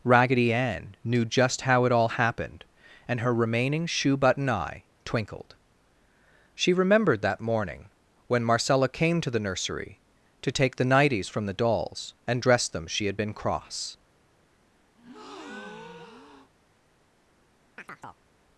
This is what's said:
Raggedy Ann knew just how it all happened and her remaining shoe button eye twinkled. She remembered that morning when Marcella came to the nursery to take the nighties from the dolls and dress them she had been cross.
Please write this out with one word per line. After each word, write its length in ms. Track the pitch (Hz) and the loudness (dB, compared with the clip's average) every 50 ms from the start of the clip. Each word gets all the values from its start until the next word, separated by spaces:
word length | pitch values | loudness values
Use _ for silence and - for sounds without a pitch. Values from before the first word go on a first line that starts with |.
| _ | _
Raggedy 480 | 120 123 120 127 123 135 123 120 117 | 6 6 6 6 6 4 4 4 2
Ann 440 | 113 120 131 123 95 80 - 101 98 _ - | 2 0 0 -2 -4 -6 -8 -14 -18 _ -4
knew 220 | 117 120 123 117 | 0 0 0 0
just 360 | 113 - 131 123 131 - - | 2 2 2 2 2 0 -2
how 240 | - 131 127 123 123 | 0 2 4 4 4
it 60 | 123 | 4
all 180 | 123 117 113 113 | 4 4 2 2
happened 560 | - - 120 117 - - 80 60 - - - _ _ _ _ - - - _ | 0 0 0 0 0 -4 -10 -10 -10 -18 -20 _ _ _ _ -20 -20 -18 _
and 120 | - 123 113 | -4 -4 -2
her 140 | 113 123 120 | 0 0 2
remaining 520 | 113 113 113 113 117 123 135 147 160 170 | 2 2 2 2 0 0 0 -2 -2 -4
shoe 320 | 165 - - - 143 139 | -4 -4 0 2 2 2
button 320 | 135 139 131 127 139 139 135 | 4 4 2 2 2 0 -2
eye 360 | 117 92 73 - - - _ _ _ _ _ | -2 -2 -4 -6 -8 -14 _ _ _ _ _
twinkled. 500 | - - 120 104 - - 90 - _ - _ _ _ _ _ _ _ _ _ _ _ _ _ _ _ _ _ _ _ _ | -4 -4 -4 -4 -6 -12 -14 -14 _ -20 _ _ _ _ _ _ _ _ _ _ _ _ _ _ _ _ _ _ _ _
She 180 | - - 180 180 | -2 2 2 2
remembered 480 | 175 185 185 208 220 220 170 123 101 | 4 4 4 4 4 4 2 2 2
that 200 | 104 98 98 - | 0 -2 -2 -2
morning 480 | 113 113 113 110 104 87 65 67 - - _ _ _ _ _ _ _ | -2 -2 -2 -2 -2 -4 -8 -14 -18 -20 _ _ _ _ _ _ _
when 160 | _ 123 120 117 | _ -2 0 2
Marcella 460 | 117 117 117 - - 139 135 135 123 | 2 2 2 4 2 4 4 2 0
came 320 | - - 165 165 170 170 | 0 0 0 0 0 0
to 100 | 151 143 | -2 -2
the 80 | 117 113 | -2 -2
nursery 600 | 104 98 90 - - - 85 - - - - _ _ _ _ _ _ _ _ _ | -2 -2 -4 -4 -6 -6 -6 -8 -8 -12 -14 _ _ _ _ _ _ _ _ _
to 100 | - 151 | -6 -4
take 260 | - - 135 127 - | 0 0 0 0 0
the 80 | - 127 | -2 0
nighties 440 | 127 131 135 143 147 131 98 90 - | 4 4 4 4 4 0 -2 -4 -4
from 160 | - 113 104 | -6 -4 -4
the 80 | 98 95 | -4 -2
dolls 640 | - 117 117 110 90 - - - - - - - _ _ | 0 0 0 2 0 -2 -6 -8 -12 -16 -16 -18 _ _
and 160 | - 123 123 | -4 -4 0
dress 260 | 117 127 120 120 - | 4 4 4 4 2
them 200 | - - 87 82 | -4 -6 -8 -8
she 180 | 82 - - 107 | -6 -4 -2 -2
had 120 | 98 95 | -2 -2
been 180 | 101 107 107 101 | -2 -6 -6 -6
cross. 640 | - - 107 87 76 - - - - - - - _ _ _ _ _ _ _ _ _ _ _ _ _ _ _ _ _ _ _ _ _ 240 240 - 427 - - 415 370 311 285 - 202 - 202 214 220 - - 480 - - - 226 254 277 285 285 277 277 _ _ _ _ _ _ _ _ _ _ _ _ _ _ _ _ _ _ _ _ _ _ _ _ _ _ - - - 143 _ - 110 - _ _ _ _ _ _ _ _ | -6 -4 -4 -4 -4 -6 -10 -12 -10 -10 -12 -12 _ _ _ _ _ _ _ _ _ _ _ _ _ _ _ _ _ _ _ _ _ _ -20 -20 -20 -18 -18 -18 -16 -16 -14 -14 -14 -14 -14 -16 -16 -18 -18 -18 -20 -20 -20 -20 -20 -20 -20 -20 -20 -20 _ _ _ _ _ _ _ _ _ _ _ _ _ _ _ _ _ _ _ _ _ _ _ _ _ _ -20 -18 -18 -18 _ -18 -20 -20 _ _ _ _ _ _ _ _